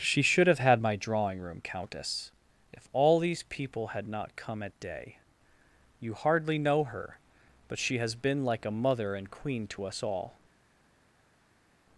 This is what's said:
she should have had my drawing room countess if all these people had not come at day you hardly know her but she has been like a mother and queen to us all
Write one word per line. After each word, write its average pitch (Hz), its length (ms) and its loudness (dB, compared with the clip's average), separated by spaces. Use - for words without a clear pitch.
she - 200 2
should 175 240 6
have 170 100 6
had 127 240 8
my 110 160 2
drawing 101 440 -2
room 90 220 -10
countess - 680 -8
if - 220 -20
all 156 260 6
these 170 300 -2
people 113 380 -6
had 104 200 -6
not 107 300 -8
come 107 240 -8
at 101 180 -10
day 82 380 -10
you 113 140 -6
hardly 156 440 0
know 147 280 2
her 107 320 -12
but - 100 -8
she 127 200 -2
has 117 180 -2
been 135 300 0
like 117 180 0
a 107 80 -2
mother 113 420 0
and 98 160 -8
queen 117 380 -6
to - 160 -8
us 95 180 -6
all 98 380 -6